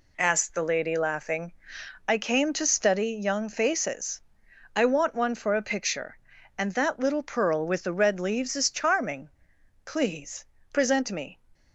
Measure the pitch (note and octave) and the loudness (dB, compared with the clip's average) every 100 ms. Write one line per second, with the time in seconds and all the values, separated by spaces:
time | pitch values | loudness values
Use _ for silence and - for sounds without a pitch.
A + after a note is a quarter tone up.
0 | _ - F3 E3+ - - D#3+ E3 D#3+ D#3+ | _ 0 2 2 0 -2 0 0 0 0
1 | D#3+ D3+ - D#3+ E3+ - - - - - | 0 -2 -4 -6 -6 -16 -18 -14 -14 -8
2 | - A3+ A3 B3 D4+ C#4+ D4+ - G#3 F#3+ | 0 0 2 2 2 0 0 2 4 4
3 | A3 A3 G3+ G3+ A3 G#3+ A#3 D#4+ - - | 0 -2 -2 0 -2 0 0 0 -4 -6
4 | - - - _ - - - G3+ B3 C#4 | -8 -10 -16 _ -20 -20 -4 2 4 4
5 | D#4+ A#3 A#3+ A#3 G#3 G#3+ G#3 G3+ - C#3 | 2 2 -2 0 0 0 -2 -4 -4 -6
6 | - - - - - - G3 F#3+ D4+ C4 | -8 -16 -20 -20 -16 -4 -2 2 0 2
7 | C4+ D4 C#4 - F#3+ D#3 D#3+ F#3 F#3 F3 | 0 0 -2 0 2 2 0 -2 -2 2
8 | G#3 F#3+ F#3 A3+ B3+ C#4+ C4 - D#4 F#4+ | 2 2 -2 -2 -2 -2 -2 0 2 2
9 | G#3 C#3 D3+ _ - _ - _ - D#4+ | 0 -8 -14 _ -20 _ -20 _ -8 0
10 | A#3+ D#3+ C#3+ - - - - - B3+ C4+ | 0 -2 -12 -16 -18 -20 -4 0 2 2
11 | B3 F3+ C3+ - _ - _ | 0 -6 -8 -16 _ -20 _